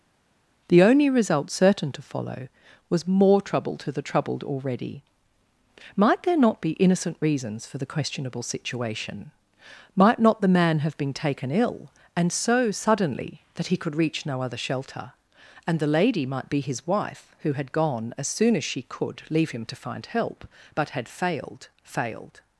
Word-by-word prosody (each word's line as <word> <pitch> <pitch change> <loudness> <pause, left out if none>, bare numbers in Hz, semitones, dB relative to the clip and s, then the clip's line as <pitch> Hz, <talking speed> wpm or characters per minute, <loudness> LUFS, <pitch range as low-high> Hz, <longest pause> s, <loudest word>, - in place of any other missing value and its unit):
The 175 +1 +9
only 275 +8 +8
result 185 - +2
certain 190 -6 +3
to 145 - -12
follow, 130 0 -9 0.4
was 175 0 -1
more 195 +1 +6
trouble 135 - -3
to - - -7
the - - -5
troubled 65 0 -2
already. 135 0 -6 0.9
Might 360 - +5
there 355 -3 +2
not 230 -5 +4
be 160 - -1
innocent 185 0 +2
reasons 130 -8 -2
for 140 - -11
the 140 - -6
questionable 135 -4 -5
situation? 120 +1 -6 0.6
Might 205 +5 +6
not 220 -1 +5
the 195 - +2
man 170 -4 +5
have 155 0 -3
been 140 -2 -3
taken 135 -2 -4
ill, 205 - -1 0.2
and 175 0 +2
so 235 -2 +2
suddenly 180 - -1
that 170 -1 -4
he 185 0 +1
could 165 -2 -6
reach 160 -1 -1
no 130 -3 -4
other 125 -2 -6
shelter? 130 +3 -6 0.6
And 165 -2 +1
the 155 - 0
lady 160 - +3
might 130 -2 -6
be 145 -1 0
his 135 -2 -6
wife, 200 +2 -3
who 150 -4 -1
had 140 -3 -7
gone 125 -7 -1
as 140 0 -3
soon 220 +1 +3
as - - -2
she 135 -4 -4
could - - -7
leave 160 -1 +1
him 115 -3 -9
to - - -9
find - - -10
help, - - -4 0.3
but - - -1
had - - -6
failed - - -5
failed. - - -7
155 Hz, 175 wpm, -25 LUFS, 135-190 Hz, 0.9 s, The